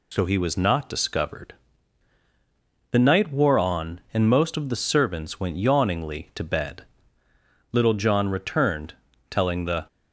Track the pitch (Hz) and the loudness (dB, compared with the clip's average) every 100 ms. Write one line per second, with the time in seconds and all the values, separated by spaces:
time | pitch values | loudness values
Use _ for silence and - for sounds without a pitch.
0 | _ - 90 98 87 92 95 135 - - | _ -4 0 0 0 0 0 0 -2 -8
1 | - - 76 - - - _ _ _ _ | -4 -4 -4 -8 -18 -20 _ _ _ _
2 | _ _ _ _ _ _ _ _ _ 123 | _ _ _ _ _ _ _ _ _ 4
3 | 127 180 180 139 147 127 92 87 80 87 | 6 4 2 2 4 4 2 0 -4 -10
4 | _ 113 110 127 160 - 139 117 - 151 | _ 2 4 4 2 -4 -4 -4 0 0
5 | 120 85 78 - 92 80 113 143 113 82 | 0 -4 -10 -6 -6 0 2 2 2 -2
6 | 80 76 - - 85 82 71 - - _ | -4 -8 -10 -10 -4 -4 -4 -12 -20 _
7 | _ _ _ _ _ _ _ 120 117 107 | _ _ _ _ _ _ _ 2 2 2
8 | 107 101 101 95 - 160 123 78 76 - | 2 2 0 -4 -4 -2 -2 -2 -10 -18
9 | _ _ _ - 92 87 85 85 80 _ | _ _ _ -2 -2 -2 -2 -4 -6 _
10 | _ | _